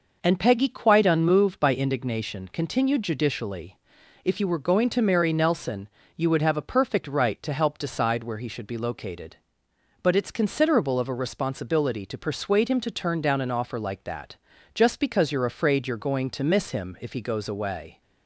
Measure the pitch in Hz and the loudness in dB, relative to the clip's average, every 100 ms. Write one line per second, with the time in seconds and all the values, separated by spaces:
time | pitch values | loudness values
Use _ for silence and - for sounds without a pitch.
0 | _ _ 175 185 233 233 269 - 226 208 | _ _ 0 4 4 4 2 2 6 6
1 | 202 165 165 190 202 - 143 135 135 131 | 6 4 6 4 4 2 0 2 0 -2
2 | 127 113 110 98 92 - 165 254 262 277 | -2 -4 -6 -10 -8 -6 -2 0 0 0
3 | 202 139 147 - 107 95 85 _ _ _ | -2 0 0 0 -6 -6 -10 _ _ _
4 | _ _ 185 - 196 165 135 190 240 247 | _ _ -4 -2 -2 0 2 2 2 2
5 | 214 180 170 160 160 165 - 101 101 _ | 2 4 2 2 2 0 -4 -8 -10 _
6 | _ - 160 160 156 147 - 254 269 190 | _ -2 0 2 2 0 0 0 0 -2
7 | - 143 120 98 - 139 151 - 139 - | -2 0 0 0 -6 0 -2 -2 -8 -2
8 | 117 117 117 107 117 - 104 117 120 120 | 0 0 -4 -8 -8 -10 -8 -4 -4 -4
9 | 104 87 80 - _ _ _ _ _ _ | -8 -10 -12 -18 _ _ _ _ _ _
10 | 180 180 - - 214 - 311 285 139 127 | 2 2 -2 -2 -2 2 4 4 2 0
11 | 123 123 127 - 135 135 117 160 143 110 | -2 -4 -6 -4 -4 -4 -2 0 0 -2
12 | 98 - - - - 202 226 262 226 - | -8 -6 -6 -6 0 0 2 -2 -2 -4
13 | 175 165 147 139 127 120 120 120 104 98 | -4 0 0 0 0 -2 -4 -4 -4 -6
14 | 98 78 69 - _ _ _ - 240 - | -8 -10 -12 -20 _ _ _ 2 2 2
15 | 285 208 156 139 123 - 151 139 123 113 | -2 0 0 2 -2 0 2 2 0 -4
16 | 139 135 131 - 139 196 - 113 92 90 | -2 -2 -4 -2 0 0 0 -6 -6 -10
17 | 120 131 104 110 104 101 101 87 80 _ | -10 -8 -4 -4 -4 -4 -4 -6 -10 _
18 | _ _ | _ _